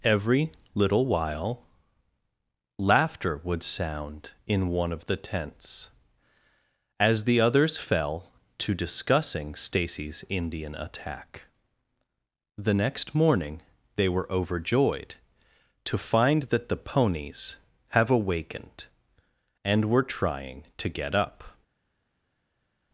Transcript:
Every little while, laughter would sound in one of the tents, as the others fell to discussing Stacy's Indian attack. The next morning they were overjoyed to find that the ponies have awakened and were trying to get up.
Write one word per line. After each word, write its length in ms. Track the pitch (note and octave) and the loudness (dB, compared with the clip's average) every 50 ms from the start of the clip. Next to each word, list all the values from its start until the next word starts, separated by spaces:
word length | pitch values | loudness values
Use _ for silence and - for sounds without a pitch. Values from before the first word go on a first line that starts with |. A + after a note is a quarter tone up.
| - | 4
Every 480 | A#2+ G#2+ G2+ G2+ A2+ B2+ C#3 D#3 D#3+ - - _ - _ | 4 4 4 4 4 4 2 2 -2 -6 -16 _ -8 _
little 320 | G2+ G2+ F#2+ G2 A2+ C3 | 2 2 4 4 2 4
while, 600 | C3 G2+ E2 D#2+ D#2 D2+ D2+ E2 A2 B2 - _ _ _ _ _ _ _ _ _ _ _ _ _ _ _ _ _ _ _ _ _ _ _ | 2 2 0 0 -2 -2 -2 -2 -4 -4 -6 _ _ _ _ _ _ _ _ _ _ _ _ _ _ _ _ _ _ _ _ _ _ _
laughter 640 | - G2 G2 G#2 B2+ D#3 D#3+ - - - F2+ D2+ D2 D#2+ | -2 4 6 6 6 4 2 -2 -4 -4 -4 -4 -2 -2
would 200 | F2+ F2 D#2+ - | -2 -2 -2 0
sound 680 | - - - F2+ D#2 D2+ D2+ D2+ D2 D2+ D2+ - - - _ _ | -4 -2 -2 -2 -4 -4 -6 -8 -8 -10 -14 -16 -20 -20 _ _
in 220 | - G#2 G2 F#2+ F2 | 0 0 0 2 2
one 240 | F2 F2 F2 E2+ E2+ | 0 0 0 0 -2
of 140 | D#2+ - | -6 -4
the 100 | - G2 | -4 -4
tents, 760 | - - - - F2+ D2+ C#2 - _ - - - - - - _ _ _ _ _ _ _ _ _ _ _ _ _ _ _ _ _ _ _ _ _ _ | -4 -4 -6 -6 -6 -6 -6 -12 _ -12 -8 -8 -8 -8 -10 _ _ _ _ _ _ _ _ _ _ _ _ _ _ _ _ _ _ _ _ _ _
as 240 | G#2 A2 A2+ A2 G#2 | 4 4 4 2 2
the 160 | A#2+ A#2+ A#2 | 2 4 4
others 360 | A2 A#2+ B2 C#3 D3 D#3+ - | 4 4 4 4 2 2 0
fell 540 | - - - G#2 E2 D2+ D2 D#2 E2+ F2+ - _ _ _ _ _ - | -8 -4 -2 -2 0 0 -2 -4 -6 -10 -16 _ _ _ _ _ -6
to 140 | - - G2 | -2 -2 -2
discussing 840 | E2+ F2+ E2 - - - - C3 D3+ D#3 - - E2 D2 D2+ D#2 | -2 -2 -4 -4 -6 0 0 0 0 0 -2 -6 -6 -8 -6 -6
Stacy's 680 | - - - - F#2 E2+ D#2+ - - D2+ D2+ D#2 - - - | -4 -4 0 0 -2 -2 -2 -4 -6 -6 -6 -8 -8 -8 -6
Indian 440 | G2 F#2 E2+ E2 E2 D#2+ D2+ D2+ D2+ | -4 -4 -4 -4 -6 -6 -8 -8 -8
attack. 720 | D2+ D2+ - - - - - C#2 C2 - _ - - - _ _ _ _ _ _ _ _ _ _ _ _ _ _ _ _ _ _ _ _ _ _ | -10 -10 -10 -12 -12 -10 -10 -10 -12 -14 _ -20 -20 -20 _ _ _ _ _ _ _ _ _ _ _ _ _ _ _ _ _ _ _ _ _ _
The 160 | - G2+ A2 G2+ | -2 0 2 2
next 400 | G2 G#2 C3+ - - - - - | 4 2 0 -2 -4 -8 -2 0
morning 480 | D3+ D#3+ D#3+ C3+ F#2+ D#2 D2 D2+ D#2 _ _ _ _ _ _ _ | 2 4 4 4 2 0 -6 -10 -12 _ _ _ _ _ _ _
they 100 | - G2 | 0 0
were 240 | F#2 F2 F#2 - - | 2 2 0 -2 0
overjoyed 840 | F#2 F#2 F2+ E2+ F#2 E2+ D#2+ - A#2 C3 C#3 A2 D2+ C2+ - - - - _ _ _ _ _ _ _ _ _ _ _ _ _ | -2 -2 -2 -2 -4 -4 -2 0 2 2 2 2 0 -4 -10 -14 -20 -20 _ _ _ _ _ _ _ _ _ _ _ _ _
to 140 | - - | -4 -4
find 460 | G2+ - - - A2+ A#2+ C3+ D3+ D#3 C3 | -4 -2 2 4 4 6 6 4 2 2
that 260 | - - A2+ - - | 2 0 -2 0 -2
the 80 | G2 | -4
ponies 800 | - - - - C#3+ B2 G#2 F2 D2+ C#2+ C#2+ - - - - - - _ _ _ _ _ _ | -4 -4 -2 2 2 2 2 2 -2 -6 -8 -4 -2 -2 -2 -4 -8 _ _ _ _ _ _
have 200 | - A#2+ A2+ A2+ | 2 2 4 4
awakened 760 | C3 A#2 G#2 F#2+ F2+ E2 D#2 _ - A1+ A1+ - _ - - _ _ _ _ _ _ _ _ _ _ _ _ _ _ _ _ | 2 2 2 0 -2 -2 -4 _ -12 -12 -12 -14 _ -20 -20 _ _ _ _ _ _ _ _ _ _ _ _ _ _ _ _
and 240 | G2+ G#2 A2 G#2+ G#2+ | 2 2 2 4 4
were 140 | A#2 C3 C3 | 4 2 2
trying 600 | - - - G2 E2+ C#2+ C#2 C2+ C2 B1+ C2+ C#2+ _ _ | 0 -2 -2 -2 -2 -2 -4 -10 -12 -14 -16 -18 _ _
to 100 | - - | -6 -6
get 260 | F#2+ D2 - D2 D2 E2 | -6 -4 -4 -4 0 0
up. 440 | G2+ G2+ - - _ - - _ _ _ _ _ _ _ _ _ _ _ _ _ _ _ _ _ _ _ _ _ _ _ _ _ _ _ _ | 0 0 0 -4 _ -20 -20 _ _ _ _ _ _ _ _ _ _ _ _ _ _ _ _ _ _ _ _ _ _ _ _ _ _ _ _